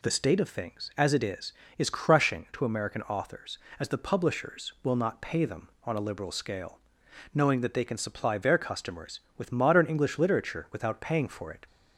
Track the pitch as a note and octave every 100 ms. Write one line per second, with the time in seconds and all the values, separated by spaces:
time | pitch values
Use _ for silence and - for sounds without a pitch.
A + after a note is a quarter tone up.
0 | A#2 - C3+ D#3+ D#3+ - F2+ _ - -
1 | D3 C#3 A2 F2+ - _ - - D3+ -
2 | - D#3 - D#2+ - - B2+ A2 G#2 A2
3 | - G2+ - - - - - - C3 -
4 | - G3 E3 - - - - - C3+ B2
5 | A#2 - - E3 C#3+ E2 - _ - G#2+
6 | G#2 G2 F#2 - - G2 E2+ - _ _
7 | _ - - D3 C#3+ C3 A#2+ B2+ A#2+ A#2
8 | - - A#2+ G#2+ C3 E3+ - G2 - E2+
9 | E2 - _ - - B2 C3 F3 D#3+ D#3
10 | C#3+ - F3+ D3 - E2+ - G#2+ A2+ G#2+
11 | - D#3+ B2 - D#2+ - - _ _